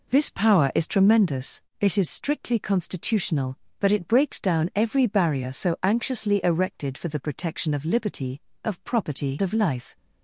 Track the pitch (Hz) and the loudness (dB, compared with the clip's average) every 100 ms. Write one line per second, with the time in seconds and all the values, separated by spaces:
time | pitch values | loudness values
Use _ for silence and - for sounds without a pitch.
0 | _ 277 - - 220 190 139 - 160 202 | _ 0 0 0 4 4 4 0 0 2
1 | 196 226 180 135 135 - _ _ 202 - | 4 4 2 0 -4 -10 _ _ 0 2
2 | 180 - - 294 - 240 - 190 - 175 | 0 -2 -4 -4 -2 -4 0 -2 -2 -6
3 | - 214 - 147 131 131 - _ 196 202 | -2 -2 0 -2 -2 -6 -18 _ 0 0
4 | 170 240 294 - 190 165 160 - 220 277 | 2 2 2 -2 0 0 0 0 0 0
5 | 240 202 170 139 127 135 180 165 190 233 | 0 2 0 0 -4 -2 -2 0 0 0
6 | - 262 208 202 180 160 185 - 143 131 | -2 -4 0 2 2 2 0 -2 -6 -4
7 | 165 147 147 - 170 - 156 147 151 233 | -4 -4 -4 -4 -6 -2 -2 -2 0 -2
8 | - - 131 135 _ - - 180 - 240 | -2 -4 -6 -8 _ -8 -6 -6 -2 -2
9 | - 143 139 139 190 220 190 127 - _ | -2 -4 -4 -2 -2 0 0 -2 -8 _
10 | _ _ | _ _